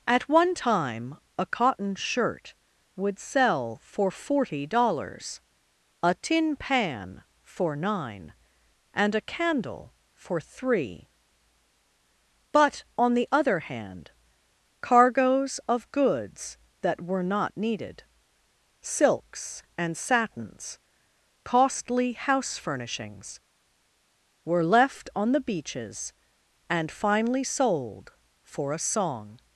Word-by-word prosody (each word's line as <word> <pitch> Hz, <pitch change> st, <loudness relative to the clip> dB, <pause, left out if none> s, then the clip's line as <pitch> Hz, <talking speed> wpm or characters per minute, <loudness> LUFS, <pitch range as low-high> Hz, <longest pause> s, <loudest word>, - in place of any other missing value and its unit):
At 245 Hz, +3 st, +3 dB
one 340 Hz, +4 st, +6 dB
time 140 Hz, -, -1 dB, 0.2 s
a 185 Hz, -, 0 dB
cotton 200 Hz, -2 st, +1 dB
shirt -, -, -2 dB, 0.4 s
would 200 Hz, +1 st, -3 dB
sell 170 Hz, -, +1 dB
for 195 Hz, -2 st, -1 dB
forty 245 Hz, -, -2 dB
dollars, 235 Hz, +10 st, -1 dB, 0.6 s
a 175 Hz, +1 st, +3 dB
tin 320 Hz, -, +1 dB
pan 160 Hz, -, -2 dB, 0.2 s
for 165 Hz, -, -3 dB
nine, 145 Hz, -, -5 dB, 0.6 s
and 205 Hz, +1 st, +2 dB
a 215 Hz, -, +1 dB
candle 335 Hz, -5 st, -3 dB, 0.2 s
for -, -, -5 dB
three. 255 Hz, -2 st, -3 dB, 1.4 s
But 295 Hz, -1 st, +5 dB
on 240 Hz, +1 st, +4 dB
the 240 Hz, 0 st, +2 dB
other 275 Hz, -, +4 dB
hand 105 Hz, -, -11 dB, 0.7 s
cargoes 255 Hz, +2 st, +5 dB
of 235 Hz, 0 st, -1 dB
goods 280 Hz, -2 st, -1 dB, 0.2 s
that -, -, -1 dB
were 185 Hz, +1 st, -3 dB
not 200 Hz, +2 st, -1 dB
needed, 220 Hz, +2 st, -5 dB, 0.8 s
silks -, -, 0 dB, 0.2 s
and 170 Hz, -1 st, -2 dB
satins, 210 Hz, -, -2 dB, 0.6 s
costly 250 Hz, -1 st, +2 dB
house 270 Hz, +2 st, 0 dB
furnishings, 120 Hz, -, -8 dB, 1.1 s
were 170 Hz, +1 st, +2 dB
left 235 Hz, +10 st, +4 dB
on 205 Hz, +5 st, +1 dB
the 295 Hz, -, +3 dB
beaches 150 Hz, -, -7 dB, 0.6 s
and 165 Hz, -3 st, -1 dB
finally 225 Hz, +5 st, +1 dB
sold 145 Hz, -, -1 dB, 0.3 s
for 145 Hz, -1 st, -5 dB
a 155 Hz, -, -5 dB
song. 130 Hz, -, -2 dB
205 Hz, 100 wpm, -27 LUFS, 150-250 Hz, 1.4 s, one